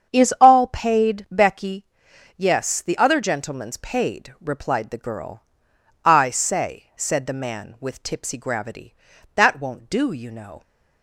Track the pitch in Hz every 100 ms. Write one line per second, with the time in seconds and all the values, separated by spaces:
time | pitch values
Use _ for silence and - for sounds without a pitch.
0 | _ 254 254 - 262 262 247 - 226 220
1 | 220 208 202 185 202 - 196 190 _ _
2 | _ _ _ - 185 139 - - - 170
3 | 247 311 196 147 147 135 110 - - 254
4 | 175 95 - _ 151 139 - 123 110 113
5 | 123 104 87 101 _ _ _ _ _ _
6 | 165 156 131 - - 185 110 65 _ -
7 | - 151 131 135 127 110 104 - 131 -
8 | - 156 - 127 131 117 110 104 - _
9 | _ _ _ - 220 139 135 120 - 214
10 | 285 135 117 113 101 80 _ _ _ _